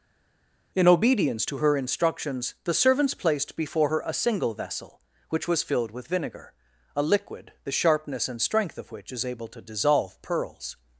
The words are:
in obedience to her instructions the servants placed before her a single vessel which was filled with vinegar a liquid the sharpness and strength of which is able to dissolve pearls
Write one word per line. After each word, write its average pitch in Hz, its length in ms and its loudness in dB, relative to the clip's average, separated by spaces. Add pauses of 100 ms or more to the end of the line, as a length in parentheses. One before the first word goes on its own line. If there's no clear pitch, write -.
(760)
in 180 120 4
obedience 175 600 4
to 139 120 -6
her 147 180 4
instructions 135 800 -2 (100)
the 170 80 0
servants 262 400 2
placed 151 420 -2
before 151 360 0
her 151 180 0
a 160 60 -4
single 151 420 0
vessel - 460 -8 (280)
which 160 200 -2
was 170 160 0
filled 120 260 0
with 120 160 -10
vinegar 147 460 -4 (420)
a 147 80 0
liquid 151 500 -2 (120)
the 139 80 -4
sharpness 151 560 0
and 117 120 -8
strength - 380 -2
of 117 140 -12
which 104 180 -12
is 120 140 -6
able 117 240 -6
to - 120 -14
dissolve 107 600 0
pearls - 540 -6 (220)